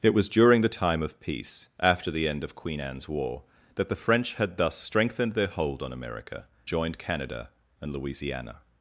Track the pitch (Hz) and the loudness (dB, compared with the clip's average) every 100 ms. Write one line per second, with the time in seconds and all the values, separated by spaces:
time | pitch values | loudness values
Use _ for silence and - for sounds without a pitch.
0 | 110 104 92 107 120 117 110 - 87 80 | 6 4 4 8 8 8 4 2 0 2
1 | 78 - - 65 - - - - 92 87 | -2 -6 -8 -6 -6 -10 -12 2 2 2
2 | - 80 78 73 71 - 85 76 69 65 | 0 0 0 -2 -6 -8 -8 -6 -6 -8
3 | 71 76 64 64 _ _ _ - 95 104 | -6 -4 -4 -6 _ _ _ -4 -2 -2
4 | - 117 123 - 104 90 82 - - 110 | 2 2 2 -2 -4 0 0 0 -2 0
5 | 117 - 117 110 98 - 76 65 67 64 | 0 0 -2 0 -2 0 -2 -2 -8 -8
6 | 60 57 - - - _ - 82 82 80 | -10 -10 -10 -14 -14 _ -6 -2 -2 -4
7 | - 80 65 58 60 _ _ _ 76 69 | -4 -4 -4 -8 -10 _ _ _ -8 -6
8 | 69 67 71 65 58 57 _ _ | -6 -6 -6 -6 -8 -16 _ _